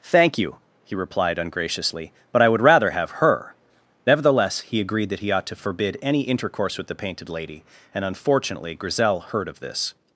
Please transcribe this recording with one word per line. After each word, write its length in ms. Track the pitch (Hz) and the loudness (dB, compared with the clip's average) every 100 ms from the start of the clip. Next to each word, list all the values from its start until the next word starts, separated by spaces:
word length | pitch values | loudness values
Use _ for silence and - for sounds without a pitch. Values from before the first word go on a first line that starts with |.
"Thank 340 | - 180 170 - | 4 4 4 2
you," 200 | 82 - _ _ | -4 -6 _ _
he 120 | _ | _
replied 420 | 98 90 - 90 82 | -6 -4 0 0 0
ungraciously, 720 | 85 87 82 - 85 82 80 _ _ | -4 -4 -4 -4 -6 -8 -14 _ _
"but 100 | 120 | 4
I 80 | 117 | 6
would 120 | 110 | 6
rather 300 | 131 160 101 | 6 6 2
have 200 | 85 82 | -2 -6
her." 440 | - 160 78 - - _ _ _ _ | 0 2 2 -6 -20 _ _ _ _
Nevertheless 560 | - 151 147 131 98 - | 2 4 4 4 2 -4
he 200 | - 110 | -4 -4
agreed 280 | 95 107 104 | -2 -2 -4
that 100 | 95 | -4
he 120 | 101 | -2
ought 140 | 95 - | -2 -4
to 80 | |
forbid 420 | 95 104 90 101 - | -8 -8 -4 -4 -2
any 200 | 139 147 | -2 -2
intercourse 560 | 120 123 107 - 95 - | 0 -2 -2 -4 -4 -4
with 100 | 92 | -10
the 80 | |
Painted 340 | 85 98 87 - | -8 -10 -10 -10
Lady, 340 | 82 78 78 _ - _ | -10 -10 -14 _ -20 _
and 100 | 104 | -6
unfortunately 720 | 95 92 - 139 - 92 85 | -4 -4 0 2 0 -8 -10
Grizel 440 | 80 95 - 110 90 | -8 -6 0 2 0
heard 280 | - 110 85 | -4 -6 -6
of 120 | 73 | -10
this. 340 | 67 - - _ _ | -10 -8 -8 _ _